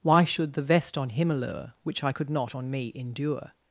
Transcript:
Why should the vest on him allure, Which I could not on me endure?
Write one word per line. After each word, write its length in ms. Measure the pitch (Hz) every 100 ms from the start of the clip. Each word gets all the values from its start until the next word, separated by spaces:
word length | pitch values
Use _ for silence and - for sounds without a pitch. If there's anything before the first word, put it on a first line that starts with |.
Why 200 | 160 165
should 300 | 165 - 156
the 80 | 139
vest 360 | 139 165 - -
on 140 | 127
him 180 | 113 170
allure, 440 | 143 120 73 131 _
Which 200 | - 147
I 80 | 139
could 200 | 131 143
not 280 | 147 120
on 160 | 131 127
me 220 | 135 120
endure? 580 | 135 123 117 147 139 - _ _